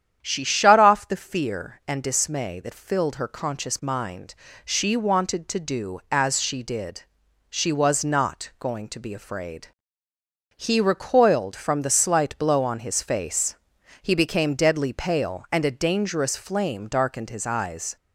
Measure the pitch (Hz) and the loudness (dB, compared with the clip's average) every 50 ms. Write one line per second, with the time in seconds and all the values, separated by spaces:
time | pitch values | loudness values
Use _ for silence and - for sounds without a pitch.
0 | _ _ _ _ _ - - 143 135 - - - - 202 214 220 214 202 208 - | _ _ _ _ _ -6 -6 -4 -2 -2 0 6 8 10 10 10 10 8 6 6
1 | - _ 190 - - - - 185 147 117 101 87 92 - - _ _ - 143 139 | 0 _ -8 -8 -8 -6 -4 -2 -2 -2 -2 -4 -8 -10 -16 _ _ -6 -6 -4
2 | 131 131 123 - - - 151 143 123 95 87 90 87 117 - - - - 196 190 | -4 -2 -2 -2 -2 -2 -2 -6 -4 -6 -8 -10 -10 -12 -14 -14 -6 -2 0 0
3 | 170 151 131 139 127 - - - - 151 135 - - 131 - - - 135 131 127 | 0 0 -2 -4 -8 -8 -6 -6 -6 -6 -6 -6 -6 -6 -6 -6 -4 -4 -4 -4
4 | 117 95 90 95 95 95 - _ - - - - _ - - - - 202 226 240 | -4 -6 -10 -12 -16 -18 -20 _ -20 -20 -20 -20 _ -4 -4 -2 0 0 0 0
5 | 214 208 190 185 185 185 - 170 165 - - 190 160 147 139 120 104 95 92 87 | 2 2 2 2 2 0 -4 -6 -6 -6 -6 -6 -4 -4 -4 -4 -4 -6 -8 -10
6 | _ _ 143 143 135 135 131 - - - 143 127 117 - 123 110 98 85 87 - | _ _ 0 0 2 2 0 -2 -2 -4 -6 -6 -6 -6 -6 -6 -6 -8 -10 -14
7 | - _ _ _ _ _ _ _ _ _ - - - 175 151 143 143 143 147 - | -20 _ _ _ _ _ _ _ _ _ -6 -2 -2 0 2 4 4 4 4 2
8 | - 147 147 143 131 - - _ - - _ _ - 127 120 107 107 113 - 113 | 0 0 2 2 2 0 -2 _ -16 -16 _ _ -6 -6 -6 -6 -8 -12 -14 -12
9 | 120 113 101 101 - - 104 98 87 87 80 82 - - _ _ _ _ _ _ | -10 -10 -10 -10 -10 -10 -8 -8 -8 -8 -10 -12 -16 -20 _ _ _ _ _ _
10 | _ _ _ _ _ _ _ _ _ _ _ _ - - 226 226 202 190 180 - | _ _ _ _ _ _ _ _ _ _ _ _ -2 0 2 4 4 2 0 0
11 | - - - 254 240 220 165 123 95 98 98 - - - 147 147 143 143 - - | -4 2 6 6 8 8 6 4 0 -4 -10 -6 -2 -2 -2 0 0 0 0 0
12 | - 185 170 160 151 139 - _ 151 156 147 139 131 123 117 110 107 110 - - | 2 2 2 2 2 0 -2 _ 2 2 2 2 2 0 -4 -6 -6 -4 -6 -6
13 | - - 131 104 87 76 - - - - - _ _ _ _ _ _ - - - | -2 -2 -2 -2 -2 -4 -4 -2 -4 -4 -6 _ _ _ _ _ _ -20 -20 -10
14 | - - 185 165 165 - - 185 156 147 143 135 160 156 156 151 139 131 117 - | -2 0 2 2 2 0 0 0 0 0 0 4 4 4 4 2 -2 -4 -4 -4
15 | - 185 170 151 120 90 92 90 - _ - 165 151 143 127 - 170 165 185 202 | -2 0 0 0 0 -2 -4 -10 -6 _ -2 0 0 0 0 0 0 0 2 0
16 | 208 185 - 156 139 131 - - - - 185 208 202 165 117 98 104 110 - 131 | -2 -2 0 -2 -2 -2 -2 -8 -8 -6 -4 -2 -2 -2 -4 -6 -8 -2 0 0
17 | 131 127 - 123 113 - 120 104 - 117 117 117 104 90 82 82 - - - _ | 0 0 -2 -8 -10 -10 -10 -8 -6 -4 -2 -2 -4 -6 -8 -10 -10 -10 -12 _
18 | _ _ | _ _